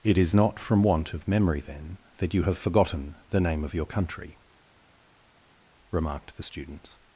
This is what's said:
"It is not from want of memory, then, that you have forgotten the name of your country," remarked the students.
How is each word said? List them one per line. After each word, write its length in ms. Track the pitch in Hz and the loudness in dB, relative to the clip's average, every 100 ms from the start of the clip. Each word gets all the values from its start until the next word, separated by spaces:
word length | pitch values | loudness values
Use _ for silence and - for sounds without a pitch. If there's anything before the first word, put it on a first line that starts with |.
"It 140 | 110 95 | 4 4
is 160 | 87 | 6
not 260 | 104 107 - | 6 4 0
from 220 | - 104 | 0 4
want 320 | 104 80 80 | 4 2 -2
of 140 | 80 - | -6 -2
memory, 340 | 104 92 73 | 2 2 0
then, 380 | - 73 78 90 _ - | -6 -14 -14 -16 _ -6
that 160 | 87 | -2
you 100 | 98 | 0
have 140 | 92 87 | 0 0
forgotten 580 | - 95 92 78 71 - - | 2 2 2 0 -10 -14 -4
the 120 | 98 | 0
name 220 | 87 78 | 0 -2
of 120 | 76 | -4
your 100 | 85 | -6
country," 540 | 76 110 87 - 73 - _ _ _ _ _ _ _ _ _ _ _ _ _ _ _ | -4 -4 -4 -6 -14 -20 _ _ _ _ _ _ _ _ _ _ _ _ _ _ _
remarked 460 | 87 78 73 - - | -2 -2 -4 -12 -10
the 60 | |
students. 580 | - - 71 73 - - _ | -8 -8 -14 -16 -18 -20 _